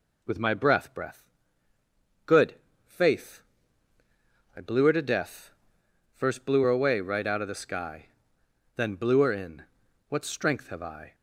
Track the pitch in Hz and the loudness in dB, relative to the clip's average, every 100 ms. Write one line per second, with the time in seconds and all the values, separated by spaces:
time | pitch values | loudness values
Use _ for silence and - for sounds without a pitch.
0 | _ _ - 98 113 104 139 127 - - | _ _ -8 -2 -2 2 4 2 0 -12
1 | 82 - _ _ _ _ _ _ _ _ | -12 -14 _ _ _ _ _ _ _ _
2 | _ _ - 156 123 - _ _ _ - | _ _ 4 6 6 -2 _ _ _ 2
3 | 175 110 - - _ _ _ _ _ _ | 2 2 -6 -20 _ _ _ _ _ _
4 | _ _ _ _ _ - 90 117 147 160 | _ _ _ _ _ -16 -4 2 4 2
5 | 135 107 85 - - _ _ _ _ _ | 0 -4 -4 -14 -20 _ _ _ _ _
6 | _ _ 131 123 - 139 123 123 139 113 | _ _ -4 -4 0 2 2 2 2 0
7 | 92 101 104 104 101 101 - 95 82 76 | -2 -4 -2 -4 -4 -8 -8 -8 -8 -12
8 | - _ _ _ _ _ _ - 113 95 | -20 _ _ _ _ _ _ -6 -6 -4
9 | 117 131 139 101 90 76 - _ _ _ | 2 2 2 -2 -8 -16 -20 _ _ _
10 | _ 143 - - 160 131 - 87 85 78 | _ -8 -8 -4 -2 -4 -8 -12 -12 -14
11 | 80 _ | -20 _